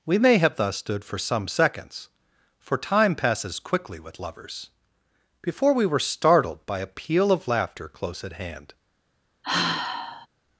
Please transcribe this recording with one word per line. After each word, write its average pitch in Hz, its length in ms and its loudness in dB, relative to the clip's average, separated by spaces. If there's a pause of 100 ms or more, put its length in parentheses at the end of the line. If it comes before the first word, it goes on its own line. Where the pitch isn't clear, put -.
We 170 120 2
may 240 220 6
have 160 160 4
thus 101 220 0
stood 104 280 -4
for - 140 -6
some 107 280 -2
seconds, - 600 -2 (480)
for - 200 -4
time 202 360 2
passes 110 460 -2
quickly 101 400 -4
with 80 200 -16
lovers, - 520 -12 (720)
before 277 300 2
we 240 120 2
were 147 140 2
startled 151 680 2
by 98 140 -4
a 95 80 -6
peal 190 440 0
of 175 160 2
laughter 104 400 -2
close - 360 -8
at 92 100 -10
hand. 82 400 -10 (1900)